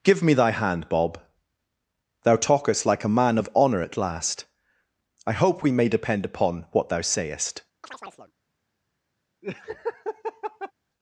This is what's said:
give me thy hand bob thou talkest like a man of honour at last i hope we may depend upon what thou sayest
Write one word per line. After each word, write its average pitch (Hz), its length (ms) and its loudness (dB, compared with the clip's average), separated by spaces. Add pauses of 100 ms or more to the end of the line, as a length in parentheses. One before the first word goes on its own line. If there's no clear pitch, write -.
give 196 200 4
me 160 100 6
thy 120 180 6
hand 92 380 -2
bob 82 320 0 (1040)
thou 117 120 6
talkest 120 500 0
like 104 180 0
a 107 60 0
man 117 280 2
of 101 180 -2
honour 120 280 2
at - 160 -6
last 85 480 -6 (840)
i 113 60 -2
hope 175 300 0
we 143 80 2
may 123 180 2
depend 104 360 -2
upon 87 460 -4
what - 180 -2
thou 87 120 -2
sayest - 640 -6 (3500)